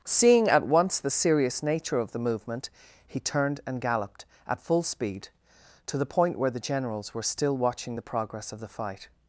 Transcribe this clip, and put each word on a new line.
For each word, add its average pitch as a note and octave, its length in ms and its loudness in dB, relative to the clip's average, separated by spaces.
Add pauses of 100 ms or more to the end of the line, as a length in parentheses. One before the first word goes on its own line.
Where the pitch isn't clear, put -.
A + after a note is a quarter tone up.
Seeing A#3 440 6
at D3 160 6
once E3 340 4
the - 120 -2
serious D3 500 2
nature D3+ 380 0
of A2+ 120 -2
the - 80 -6
movement, A#2 520 -4 (360)
he - 120 -6
turned C#3+ 480 -2
and B2+ 120 -6
galloped, A#2 460 -4 (220)
at - 140 -4
full E3+ 240 0
speed, G2+ 460 -6 (580)
to C#3 120 -4
the - 80 0
point F3 320 0
where C3 120 2
the A#2 100 -6
generals A#2+ 560 -4
were A2+ 80 -6
still C#3+ 340 -2
watching B2 400 -2
the A#2 60 -6
progress A2 500 -6
of G#2+ 80 -12
the A2 100 -10
fight. G2+ 400 -8 (200)